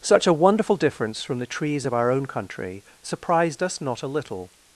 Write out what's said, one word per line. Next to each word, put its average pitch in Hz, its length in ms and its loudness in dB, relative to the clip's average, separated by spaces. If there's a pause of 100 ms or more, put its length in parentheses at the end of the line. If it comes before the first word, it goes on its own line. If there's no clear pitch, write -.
Such - 220 4
a 180 80 6
wonderful 196 440 4
difference 127 460 -2
from 131 140 -4
the 123 80 -4
trees 147 400 -4
of 127 80 -2
our 120 180 2
own 135 140 0
country 98 580 -10 (200)
surprised 165 580 -2
us 180 180 -4
not 131 220 -6
a 147 60 -6
little. 113 420 -6 (260)